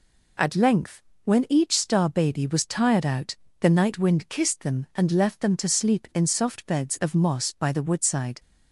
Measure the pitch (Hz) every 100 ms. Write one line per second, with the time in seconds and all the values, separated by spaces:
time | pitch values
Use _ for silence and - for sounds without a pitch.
0 | _ _ _ - 156 175 247 202 - -
1 | _ - - 220 262 294 330 - - 208
2 | 170 175 156 143 139 160 - - 240 214
3 | 147 131 - - - _ 175 170 208 220
4 | 185 170 - - 320 - 147 131 135 -
5 | 175 175 208 - 208 185 185 - 214 208
6 | - 170 170 - 233 - - 156 135 -
7 | 170 170 170 131 - - 143 147 147 175
8 | - 143 123 120 _ _ _